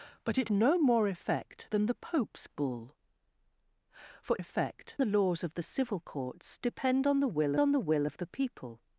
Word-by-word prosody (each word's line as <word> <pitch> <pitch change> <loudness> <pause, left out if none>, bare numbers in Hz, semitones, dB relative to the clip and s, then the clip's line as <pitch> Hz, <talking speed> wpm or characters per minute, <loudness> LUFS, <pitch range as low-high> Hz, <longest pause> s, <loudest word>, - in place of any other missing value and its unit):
But - - -1
it 260 -3 +2
no 235 - +5
more 235 -9 +5
effect 185 -3 -4
than 210 -1 +2
the 245 +2 0
pope's 295 -10 -3
bull. 130 -1 -5 1.2
For - - 0
effect - - -5
the 260 -7 +1
laws 185 -4 +3
of 165 - -5
the 170 - -3
civil 230 -3 -2
courts 130 -5 -7
depend 260 +2 +1
on 280 -1 +4
the 265 -7 +1
will 150 -2 +1
on 290 -1 +5
the 285 -2 +2
will 150 -2 +2
of 150 - -4
the 180 - -5
people. 130 - -6
210 Hz, 180 wpm, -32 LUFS, -, 1.2 s, no